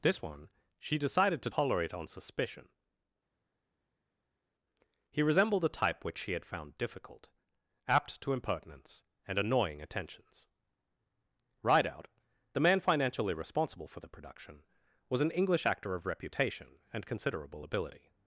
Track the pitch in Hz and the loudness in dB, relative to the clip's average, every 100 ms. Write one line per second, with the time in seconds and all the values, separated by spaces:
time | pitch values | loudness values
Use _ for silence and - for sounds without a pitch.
0 | 160 190 82 73 73 _ _ _ - 151 | 2 0 -6 -10 -16 _ _ _ -2 0
1 | 143 - 196 156 - - 143 95 82 90 | 4 4 4 2 0 2 2 2 2 -4
2 | 78 - - - 123 - 64 _ _ _ | -8 -10 -6 -2 -4 -4 -18 _ _ _
3 | _ _ _ _ _ _ _ _ _ _ | _ _ _ _ _ _ _ _ _ _
4 | _ _ _ _ _ _ _ _ _ _ | _ _ _ _ _ _ _ _ _ _
5 | _ - 151 156 214 202 165 - 87 - | _ 0 4 4 4 2 0 0 -2 0
6 | 85 - - 85 - 87 76 - 120 - | -6 -6 -4 -4 -4 -10 -10 -6 -6 -6
7 | - - - _ _ _ _ _ - 139 | -16 -20 -20 _ _ _ _ _ 2 2
8 | - - - 131 - 85 82 71 - - | 2 -8 -4 -2 -2 -4 -4 -18 -18 -20
9 | _ _ - 98 104 131 90 73 76 104 | _ _ -4 -2 2 2 2 -4 -8 -8
10 | 82 - _ - - _ _ _ _ _ | -8 -14 _ -18 -18 _ _ _ _ _
11 | _ _ _ _ _ _ 107 151 92 73 | _ _ _ _ _ _ 4 4 4 -6
12 | - _ _ _ _ 139 160 190 - 156 | -18 _ _ _ _ 2 4 4 4 2
13 | 131 - 104 80 78 - 156 90 78 - | 2 0 -2 -2 -2 0 -2 -4 -12 -12
14 | 80 - 69 - - 76 _ _ _ _ | -16 -16 -16 -16 -18 -18 _ _ _ _
15 | _ 127 151 175 190 175 113 - 104 90 | _ 0 2 2 2 4 2 0 -2 -2
16 | 90 82 - - 127 - 64 67 _ 113 | -2 -4 -6 0 0 -2 -14 -20 _ -8
17 | - - - 82 71 76 76 104 78 69 | -6 -4 -4 -4 -8 -12 -4 -2 -4 -8
18 | _ _ | _ _